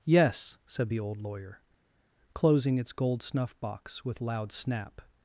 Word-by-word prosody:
"Yes," 165 0 +6
said 120 -4 -1
the 115 0 -1
old 105 0 -5
lawyer, 100 -2 -10 0.7
closing 140 -5 +5
its 120 - -4
gold 125 -3 0
snuff 130 -4 -2
box 105 +2 -8
with 125 0 -5
loud 110 -3 -4
snap. 110 -6 -3
120 Hz, 150 wpm, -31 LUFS, 105-130 Hz, 0.7 s, Yes